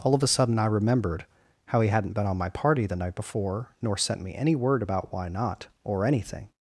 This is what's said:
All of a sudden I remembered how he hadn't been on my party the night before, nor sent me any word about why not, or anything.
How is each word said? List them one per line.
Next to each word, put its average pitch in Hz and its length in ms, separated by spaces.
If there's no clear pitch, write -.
All 131 100
of 139 100
a 135 40
sudden 117 320
I 107 60
remembered 107 600
how 117 160
he 110 80
hadn't 104 240
been 104 120
on 95 120
my 87 120
party 139 360
the 92 100
night 90 200
before, 101 540
nor 107 160
sent - 240
me 92 140
any 156 200
word 127 280
about 95 300
why 90 180
not, 101 380
or 101 220
anything. 107 440